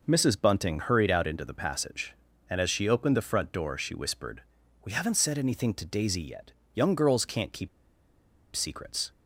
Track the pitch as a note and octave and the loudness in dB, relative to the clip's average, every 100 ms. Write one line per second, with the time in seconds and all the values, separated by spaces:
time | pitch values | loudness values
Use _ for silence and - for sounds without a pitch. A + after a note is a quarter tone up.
0 | - D#3+ D3+ G#2 G#2+ G2 F#2 D#2 - A#2+ | 2 4 4 6 4 4 0 -2 2 2
1 | G2+ F2 E2 D#2 C2+ C2 D2+ C#2 - - | 4 2 0 -4 -8 -6 -4 -4 -6 -8
2 | - - _ _ _ F2+ F2+ - G2+ A#2+ | -12 -14 _ _ _ 0 0 0 2 2
3 | D3+ B2+ - G#2+ D#2 F#2 D#2 C2+ - - | 4 2 2 -2 0 -4 -4 -4 -6 -6
4 | C#2+ - B1 A1 _ _ _ _ G2+ G#2 | -6 -6 -10 -14 _ _ _ _ -8 -4
5 | G3 A3 - C#3+ C3 A2 A#2+ G#2 E2 G#2 | -2 0 0 0 -2 0 0 -2 -4 -2
6 | G#2+ F2+ C#2+ A#1 - _ _ - D#3 D#3+ | 0 -2 -6 -12 -16 _ _ 0 2 4
7 | D3+ B2 - - G2+ - F2+ _ _ _ | 4 4 0 -2 -4 -6 -10 _ _ _
8 | _ _ _ _ _ - - - - - | _ _ _ _ _ -6 -6 -8 -10 -6
9 | - _ | -8 _